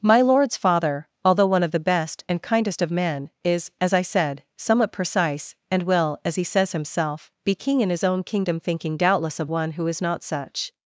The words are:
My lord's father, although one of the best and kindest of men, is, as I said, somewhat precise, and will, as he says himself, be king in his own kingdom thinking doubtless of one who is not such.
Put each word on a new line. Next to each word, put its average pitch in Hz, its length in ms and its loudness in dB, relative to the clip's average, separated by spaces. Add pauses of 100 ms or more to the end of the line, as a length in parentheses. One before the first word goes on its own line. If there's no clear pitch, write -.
My 214 180 6
lord's 262 360 4
father, 165 500 0 (160)
although 185 220 6
one 190 160 2
of 170 80 0
the 160 100 -2
best 160 500 -2
and 175 120 -2
kindest 220 400 0
of 165 80 0
men, 160 420 -2 (120)
is, 175 260 0 (120)
as 185 100 2
I 185 100 2
said, 175 420 -2 (120)
somewhat 226 380 0
precise, 170 640 -4 (140)
and 180 140 0
will, 170 400 0
as 165 120 -4
he 180 100 -2
says 190 260 0
himself, 156 640 -4 (100)
be 196 100 0
king 269 280 0
in 196 80 2
his 175 120 -2
own 185 220 0
kingdom 180 380 -2
thinking 165 340 -4
doubtless 170 460 0
of 147 100 -4
one 160 220 -2
who 160 160 -4
is 165 120 -4
not 170 240 -4
such. - 480 -8 (240)